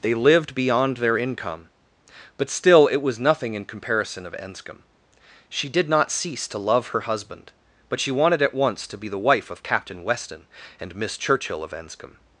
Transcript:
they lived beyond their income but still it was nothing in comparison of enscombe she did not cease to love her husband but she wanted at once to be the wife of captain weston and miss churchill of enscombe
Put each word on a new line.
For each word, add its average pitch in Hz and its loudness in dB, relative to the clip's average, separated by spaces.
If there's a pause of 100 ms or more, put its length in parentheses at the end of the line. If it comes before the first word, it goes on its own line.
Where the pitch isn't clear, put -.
they 117 0
lived 147 4
beyond 127 2
their 117 2
income 104 -6 (680)
but 139 -2
still 165 8
it 135 0
was 123 -2
nothing 127 0
in 104 -8
comparison 104 -4
of 85 -12
enscombe - -14 (680)
she - -6
did 156 0
not 151 2
cease - -6
to - -8
love 107 2
her 113 -4
husband 104 -8 (360)
but 127 -4
she - -4
wanted 147 2
at 143 0
once 131 -2
to - -12
be 104 -10
the 98 -4
wife 110 2
of 90 -10
captain 95 -4
weston 87 -6 (320)
and 87 -10
miss 104 -8
churchill 98 -2
of 78 -10
enscombe 80 -14 (240)